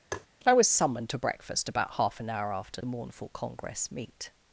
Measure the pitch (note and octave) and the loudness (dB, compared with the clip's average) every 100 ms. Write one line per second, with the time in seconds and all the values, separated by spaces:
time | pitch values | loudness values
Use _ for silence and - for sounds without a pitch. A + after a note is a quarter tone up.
0 | _ - - _ B3+ B3+ A3 - D#3 A#2+ | _ -10 -10 _ 6 8 8 6 4 2
1 | A#2 B2+ A2+ - - - - A2+ G2+ - | -4 -2 -2 -4 -4 -4 -2 -2 -2 0
2 | G#2 - A2+ A2 G#2 G2 A2 - B2 A#2+ | 0 0 -6 -4 -2 -4 -6 -8 -6 -6
3 | B2+ - - - A#2 A#2+ - - - C#3+ | -8 -10 -12 -8 -8 -8 -10 -8 -8 -8
4 | A2+ _ - _ _ | -10 _ -16 _ _